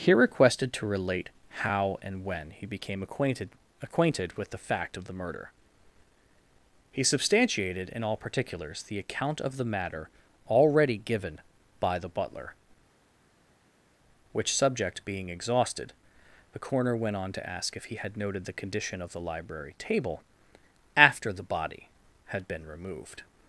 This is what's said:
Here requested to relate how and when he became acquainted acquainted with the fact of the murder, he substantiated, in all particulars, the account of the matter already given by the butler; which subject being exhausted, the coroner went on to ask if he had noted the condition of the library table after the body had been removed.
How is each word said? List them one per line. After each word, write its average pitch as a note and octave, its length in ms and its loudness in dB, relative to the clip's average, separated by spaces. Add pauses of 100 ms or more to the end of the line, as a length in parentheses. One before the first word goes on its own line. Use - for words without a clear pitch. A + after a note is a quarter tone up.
Here F#3 140 10
requested C3+ 560 6
to - 140 -4
relate F#2+ 420 0 (300)
how G2 420 0
and F#2+ 240 -8
when D#2+ 340 -6
he G#2 60 -10
became G2 380 -6
acquainted B2+ 460 -2 (340)
acquainted C#3 520 0
with G#2 140 -6
the - 80 -10
fact G2 400 -4
of F#2 80 -10
the F#2+ 80 -12
murder, F2 380 -8 (1400)
he - 140 0
substantiated, G2+ 880 2
in A#2 100 -6
all G#2+ 140 -2
particulars, E2+ 720 -6
the G#2 80 -6
account C#3+ 440 -4
of C3+ 160 -4
the C3 80 -2
matter F2+ 440 -4 (380)
already C#3+ 500 6
given F#2+ 400 -4 (420)
by F2+ 200 2
the F2 100 -8
butler; D2+ 460 -6 (1800)
which - 240 0
subject A#2+ 480 2
being F#2+ 240 -6
exhausted, A2 640 0 (580)
the - 80 -12
coroner B2 380 0
went A2 180 0
on F#2+ 160 -4
to - 180 -8
ask F#2 280 -6
if - 80 -10
he A2+ 100 -8
had G2+ 220 -8
noted G2 280 -4
the - 160 -8
condition G2+ 400 -6
of F2 120 -10
the F2 100 -6
library D#2+ 560 -8
table C#3+ 440 -2 (720)
after C#3 340 8
the F#2+ 120 -6
body E2+ 440 -4 (440)
had F#2+ 140 -4
been D#2+ 220 -8
removed. E2 560 -10 (260)